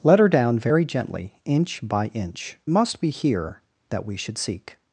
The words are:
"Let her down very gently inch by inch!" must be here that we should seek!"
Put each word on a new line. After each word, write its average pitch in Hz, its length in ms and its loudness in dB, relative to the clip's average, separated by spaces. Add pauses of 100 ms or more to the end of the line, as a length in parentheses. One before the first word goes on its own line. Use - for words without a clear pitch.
"Let 160 140 8
her 214 120 6
down 120 280 4
very 147 260 2
gently 95 480 -6 (140)
inch 151 380 0
by 107 240 -2
inch!" - 500 -10 (120)
must 208 320 0
be 160 100 0
here 95 500 -2 (280)
that 95 160 -6
we 104 100 -8
should 107 220 -10
seek!" - 400 -10 (160)